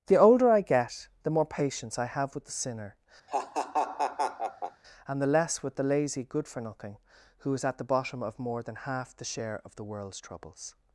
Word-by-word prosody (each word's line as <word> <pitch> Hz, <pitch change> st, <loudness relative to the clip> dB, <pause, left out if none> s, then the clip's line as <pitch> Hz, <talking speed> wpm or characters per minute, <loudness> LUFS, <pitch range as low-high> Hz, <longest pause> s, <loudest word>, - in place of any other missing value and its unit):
The 190 Hz, -, +8 dB
older 240 Hz, +6 st, +10 dB
I 215 Hz, -2 st, +8 dB
get, 125 Hz, -10 st, +1 dB
the 155 Hz, -, -2 dB
more 155 Hz, 0 st, +3 dB
patience 125 Hz, -7 st, -3 dB
I 120 Hz, -, 0 dB
have 140 Hz, +2 st, -3 dB
with 145 Hz, -, -9 dB
the -, -, -14 dB
sinner, 110 Hz, -6 st, -6 dB, 2.1 s
and 135 Hz, 0 st, -3 dB
the 140 Hz, -, +2 dB
less 160 Hz, +2 st, +3 dB
with 135 Hz, -1 st, -6 dB
the 135 Hz, -, -1 dB
lazy 140 Hz, -1 st, +1 dB
good 150 Hz, +4 st, -4 dB
for 130 Hz, -4 st, -9 dB
nothing 105 Hz, -2 st, -12 dB, 0.4 s
who 140 Hz, -, -2 dB
is 135 Hz, -, -4 dB
at 130 Hz, -1 st, -1 dB
the -, -, -5 dB
bottom 130 Hz, 0 st, -1 dB
of -, -, -6 dB
more 120 Hz, -2 st, -4 dB
than 115 Hz, -1 st, -11 dB
half 130 Hz, 0 st, -6 dB
the -, -, -14 dB
share 110 Hz, -2 st, -5 dB
of -, -, -19 dB
the 110 Hz, -, -12 dB
world's 100 Hz, -2 st, -10 dB
troubles. -, -, -14 dB
130 Hz, 195 wpm, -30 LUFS, 115-145 Hz, 2.1 s, older